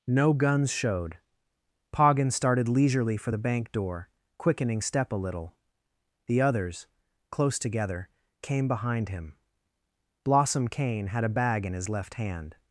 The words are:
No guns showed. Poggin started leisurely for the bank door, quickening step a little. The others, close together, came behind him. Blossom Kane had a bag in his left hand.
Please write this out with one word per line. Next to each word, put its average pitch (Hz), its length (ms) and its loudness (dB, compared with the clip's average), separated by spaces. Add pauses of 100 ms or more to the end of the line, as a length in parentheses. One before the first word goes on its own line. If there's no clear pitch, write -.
No 139 260 4
guns 143 380 2
showed. 87 460 -2 (720)
Poggin 139 400 4
started 123 360 2
leisurely 123 500 2
for 117 140 -4
the 113 100 -2
bank 120 340 -2
door, 90 360 -4 (280)
quickening 120 440 0
step 127 340 -2
a - 20 -2
little. 87 400 -6 (720)
The 120 140 2
others, 107 460 0 (440)
close 139 280 0
together, 101 500 -4 (320)
came 135 260 -2
behind 117 420 -2
him. 85 280 -10 (880)
Blossom 139 440 2
Kane 113 400 -2
had 113 160 -2
a 113 60 2
bag 110 360 0
in 92 80 -4
his 92 160 -6
left 104 260 -6
hand. 87 420 -8 (140)